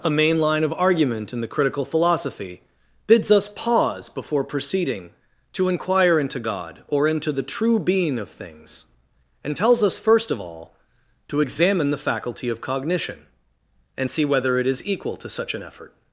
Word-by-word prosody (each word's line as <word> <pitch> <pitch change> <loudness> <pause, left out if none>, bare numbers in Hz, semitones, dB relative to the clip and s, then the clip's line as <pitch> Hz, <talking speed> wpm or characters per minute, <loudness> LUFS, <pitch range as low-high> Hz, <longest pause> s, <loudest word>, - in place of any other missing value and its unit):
A 165 - +1
main 155 +2 +3
line 155 0 +1
of 155 0 0
argument 155 - +1
in 120 -1 -5
the 115 - -5
Critical 140 +1 -1
Philosophy 160 - -1 0.4
bids 225 0 +5
us 205 -1 +6
pause 230 +3 -1
before 145 -2 -3
proceeding 140 - -1 0.4
to 185 0 +1
inquire 180 -2 +2
into 135 -2 -3
God 90 -8 -7
or 145 +1 +1
into 155 0 -1
the 135 -2 -4
true 230 0 +1
being 180 - 0
of 105 -4 -7
things, 80 -2 -11 0.6
and 150 +1 -4
tells 230 +7 +3
us 200 - +3
first 225 0 +4
of - - -2
all 85 -1 -13 0.5
to 145 - -1
examine 160 +3 +3
the 145 - -3
faculty 120 0 -4
of 115 - -6
cognition 140 +7 -2 0.8
and 130 -1 0
see 150 +4 +5
whether 130 -3 +1
it 125 - -1
is 130 -1 0
equal 200 -2 -4
to - - -11
such - - -1
an - - -7
effort. - - -17
155 Hz, 175 wpm, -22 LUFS, 130-185 Hz, 0.8 s, us